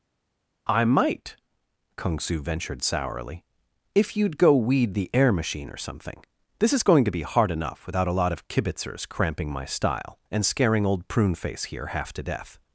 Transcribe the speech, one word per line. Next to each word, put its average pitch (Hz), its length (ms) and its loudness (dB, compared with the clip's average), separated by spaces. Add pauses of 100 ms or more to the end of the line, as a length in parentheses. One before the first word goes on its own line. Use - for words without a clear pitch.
(680)
"I 110 160 2
might," 170 540 2 (580)
Kung 82 240 -2
Su 80 220 -2
ventured 78 420 -6
sourly, 65 600 -6 (480)
"if 208 220 2
you'd 202 200 0
go 156 200 6
weed 120 380 2
the 95 200 -2
air 127 180 6
machine 80 380 -4
or - 60 -14
something. - 480 -12 (340)
This 233 160 2
is 247 80 0
going 156 220 6
to 101 80 2
be 82 100 -2
hard 101 300 2
enough 80 340 -6
without 92 220 0
a 87 40 0
lot 90 200 2
of - 160 -8
kibitzers - 600 -4
cramping 80 440 -2
my 67 140 -6
style - 520 -4 (140)
and 104 120 0
scaring 110 400 2
Old 98 240 0
Pruneface 92 580 0
here - 220 -8
half - 260 -6
to 73 100 -8
death." 76 340 -8 (160)